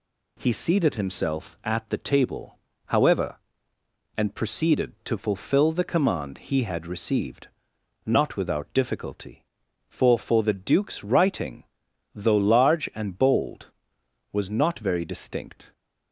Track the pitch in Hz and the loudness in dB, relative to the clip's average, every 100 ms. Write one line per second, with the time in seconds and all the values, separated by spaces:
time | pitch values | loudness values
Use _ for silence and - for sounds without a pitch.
0 | _ _ _ _ 123 113 - 196 170 113 | _ _ _ _ -2 -2 0 2 2 0
1 | 95 - 85 78 - - 107 113 _ - | -4 -2 -2 -2 -8 -10 -4 -4 _ -6
2 | - 143 127 69 57 _ _ _ _ 110 | 0 0 0 -4 -10 _ _ _ _ 2
3 | 135 143 80 - _ _ _ _ _ _ | 4 2 -2 -8 _ _ _ _ _ _
4 | _ - 107 - 110 - 165 139 71 - | _ -4 -4 -2 -2 0 0 0 -2 -8
5 | - 113 110 98 - 139 156 160 175 165 | -6 -4 -2 -4 0 2 2 0 -2 0
6 | 135 85 71 69 - 135 107 85 82 87 | 2 0 -4 -10 -4 -2 0 -4 -6 -6
7 | - 135 71 - - _ _ _ _ _ | -2 -2 -4 -10 -20 _ _ _ _ _
8 | - 127 151 - 90 90 78 131 127 110 | 0 2 2 -4 -2 -4 0 -2 -2 -6
9 | 73 - - - _ _ _ _ _ - | -8 -10 -16 -18 _ _ _ _ _ 2
10 | 127 117 - 113 107 98 110 165 208 - | 4 4 4 2 2 -2 0 0 0 -10
11 | 101 135 190 - 73 58 - _ _ _ | 0 2 2 -2 -8 -10 -20 _ _ _
12 | _ 104 107 107 101 117 135 165 - 107 | _ -2 2 4 6 6 4 2 -4 -6
13 | 104 92 135 113 64 50 - _ _ _ | -8 2 2 2 -2 -10 -20 _ _ _
14 | _ _ _ 101 95 110 160 - 104 87 | _ _ _ -4 -2 0 0 0 -2 -2
15 | 82 92 - - 53 - - _ _ _ | -2 -8 -6 -8 -10 -18 -20 _ _ _
16 | _ | _